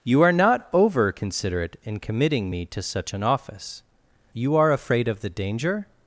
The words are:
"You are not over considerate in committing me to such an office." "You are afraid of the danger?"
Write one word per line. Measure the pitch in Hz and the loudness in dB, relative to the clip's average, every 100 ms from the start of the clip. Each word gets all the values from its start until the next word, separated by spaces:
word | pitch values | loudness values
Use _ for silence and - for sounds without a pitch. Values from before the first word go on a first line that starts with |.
"You | 117 131 | 4 4
are | 170 | 6
not | 175 202 247 - | 6 2 2 0
over | 175 214 156 101 | 2 4 4 0
considerate | - 101 - 98 87 85 - | 0 -6 -4 -4 -2 -4 -8
in | - 107 | -10 -8
committing | - 110 156 139 95 | -6 -2 0 0 -2
me | 90 87 | -6 -6
to | - | -8
such | - 98 - | -6 -6 -6
an | 98 | -4
office." | 107 135 - 101 - - _ _ _ _ _ | -2 -2 -4 -16 -16 -18 _ _ _ _ _
"You | 113 127 | -6 0
are | 156 156 | 2 4
afraid | 139 - 120 117 | 2 0 0 0
of | 101 | -4
the | 104 | -6
danger?" | 87 98 110 160 208 196 _ | -6 -4 -2 -4 -4 -8 _